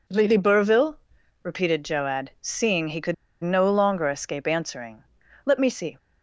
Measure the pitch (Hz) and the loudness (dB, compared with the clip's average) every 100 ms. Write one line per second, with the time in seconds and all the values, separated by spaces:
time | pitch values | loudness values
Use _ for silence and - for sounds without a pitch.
0 | _ 196 208 220 196 208 202 220 311 302 | _ 0 4 4 4 4 4 4 2 -2
1 | _ _ _ _ 175 - 180 156 147 151 | _ _ _ _ -12 -4 -2 -2 -2 -4
2 | 139 135 135 _ - - 226 175 160 160 | -2 -4 -6 _ -10 -4 0 0 -2 -6
3 | 175 170 _ _ 175 185 190 202 202 190 | -6 -8 _ _ -2 2 2 2 2 0
4 | 147 143 - 143 156 165 160 131 117 110 | -2 -4 -8 -6 -2 -2 -4 -12 -16 -18
5 | _ _ _ - - 269 262 - 165 135 | _ _ _ -8 -2 2 0 -2 -10 -10
6 | _ _ | _ _